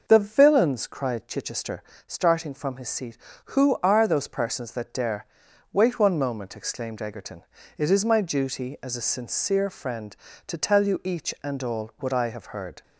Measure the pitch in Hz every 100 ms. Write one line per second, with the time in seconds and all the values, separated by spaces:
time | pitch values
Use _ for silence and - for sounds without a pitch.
0 | _ 220 202 - 294 302 160 123 - -
1 | 131 117 _ 139 - - - 87 _ -
2 | _ - 170 165 156 139 139 127 123 -
3 | 120 - - - - - 285 - 185 214
4 | 220 151 - - 113 - 117 - 120 -
5 | 120 104 - _ _ _ _ 185 233 -
6 | 202 165 131 110 98 104 - - 113 110
7 | 107 101 - 85 _ _ - - 156 196
8 | 220 220 180 143 135 - 127 - 131 120
9 | - - 120 - - 196 196 - 135 117
10 | 107 - - - - 160 - 202 202 190
11 | 190 175 - - 147 139 127 113 110 _
12 | 131 127 120 113 - 107 92 - _